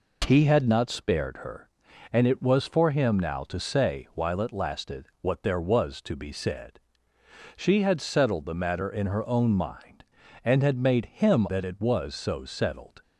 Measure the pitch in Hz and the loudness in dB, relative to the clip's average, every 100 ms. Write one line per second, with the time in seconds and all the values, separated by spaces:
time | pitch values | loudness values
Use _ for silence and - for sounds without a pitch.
0 | _ _ - 135 147 113 123 110 127 - | _ _ 4 6 6 4 4 2 0 -4
1 | - 82 67 - - 110 - _ _ - | 0 0 -2 -8 -14 -14 -20 _ _ -20
2 | - 139 123 131 127 131 - 160 165 143 | -2 2 2 2 2 2 2 0 2 2
3 | 127 101 82 67 71 90 - 139 113 69 | 2 2 0 -4 -8 -8 -4 0 0 -2
4 | - - 82 90 117 101 82 69 - 67 | -10 -4 -4 -2 -4 -4 -6 -6 -10 -14
5 | - _ 90 85 110 90 85 117 76 76 | -14 _ -4 -2 -2 -2 0 0 0 -8
6 | - 87 73 - 113 67 58 _ _ _ | -10 -10 -10 -6 -6 -6 -14 _ _ _
7 | _ _ _ - - - - 208 196 165 | _ _ _ -20 -20 -4 0 2 2 0
8 | - 151 131 87 78 85 87 87 98 107 | 0 0 2 0 -4 -4 -2 -2 -4 -4
9 | 98 101 113 120 120 98 82 - - - | -2 -2 -2 0 2 2 0 -8 -20 -20
10 | - _ - - 113 135 143 127 127 123 | -20 _ -20 -8 0 2 2 2 2 2
11 | 104 - 214 156 95 95 92 90 113 110 | -2 0 2 4 2 -2 -4 -4 -2 -2
12 | 73 - - 76 78 - 95 - - - | -4 -6 -6 -6 -8 -4 -4 -4 -18 -20
13 | _ | _